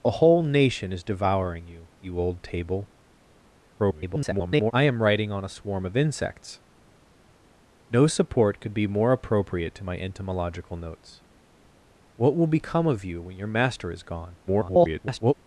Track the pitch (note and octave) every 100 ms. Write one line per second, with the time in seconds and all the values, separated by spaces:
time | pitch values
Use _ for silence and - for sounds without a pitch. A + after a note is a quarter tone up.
0 | A#2 - E3 E3+ D#3+ C#3+ C3+ - F#2+ F#2
1 | - F#2+ G2 F#2+ F2+ E2+ E2+ E2+ - _
2 | F#2 F2 F2 F2+ - F2 E2+ F#2+ G2+ _
3 | _ _ _ _ _ _ _ _ G2+ D2+
4 | F#2 D3 C3+ G2 F2+ D3+ G#2+ A#2+ C#3+ A#2+
5 | A2 G#2 G#2+ G2+ F#2+ - G#2 G2 F#2 A2
6 | D3+ - - - - - _ _ _ _
7 | _ _ _ _ _ _ _ _ _ A#2+
8 | D#3 - F3+ - G#2 - A2 G#2 G#2 G2+
9 | A#2 B2+ - G#2+ F#2+ F2+ E2 - F#2+ F2+
10 | F#2+ F#2+ G2 F#2 F2 F2 - F2 E2 E2
11 | - - _ _ _ _ _ _ _ _
12 | _ - B2 D#3+ E3 D#3 - E3+ E3 A2
13 | F#2 E2+ E2+ F#2 G#2 A2 B2+ - F2+ E2+
14 | - E2+ E2+ F2 - G2+ F2+ F#2 A#2+ D#2
15 | A#2+ A#2+ A2+ -